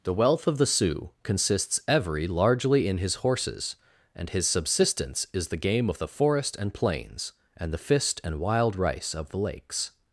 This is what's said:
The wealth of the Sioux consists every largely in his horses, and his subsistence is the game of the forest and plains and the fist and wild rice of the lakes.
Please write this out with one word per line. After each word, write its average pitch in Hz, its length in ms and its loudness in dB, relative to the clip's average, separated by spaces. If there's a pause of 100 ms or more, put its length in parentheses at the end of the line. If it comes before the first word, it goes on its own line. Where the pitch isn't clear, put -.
The 95 100 -2
wealth 127 340 4
of 156 100 0
the 139 80 6
Sioux - 460 0 (100)
consists - 680 0
every 85 400 0
largely 120 600 4
in 95 100 2
his 92 180 -2
horses, - 600 -2 (400)
and 87 140 -6
his 90 180 0
subsistence - 840 0
is 90 180 -2
the - 80 -4
game 107 320 2
of 90 120 -2
the 78 80 -4
forest 143 500 0
and 104 160 -4
plains 65 600 -4 (240)
and 80 160 -4
the 82 40 -4
fist - 460 -2
and 78 160 -4
wild 110 380 0
rice 85 360 -2
of 78 160 -8
the - 80 -6
lakes. - 540 -6 (220)